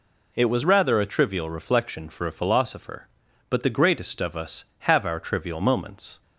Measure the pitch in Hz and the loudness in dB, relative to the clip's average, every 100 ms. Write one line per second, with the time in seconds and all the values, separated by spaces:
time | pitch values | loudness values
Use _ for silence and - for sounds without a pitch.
0 | _ _ _ - 120 120 147 202 151 110 | _ _ _ 0 0 2 4 4 4 2
1 | 104 - 123 92 80 82 - 123 - - | 2 2 0 0 -4 -6 0 0 0 -12
2 | 80 - 85 - 90 117 123 - - - | -12 -6 -6 -2 2 2 0 -8 -12 -16
3 | - _ _ _ _ 123 131 117 175 143 | -18 _ _ _ _ 0 0 2 2 2
4 | - - 87 82 80 - - _ - 156 | -4 -4 -4 -4 -6 -8 -10 _ 2 2
5 | 95 82 - 95 85 80 104 120 - - | 2 -4 -2 -4 -2 0 0 0 -4 -12
6 | - - _ | -14 -14 _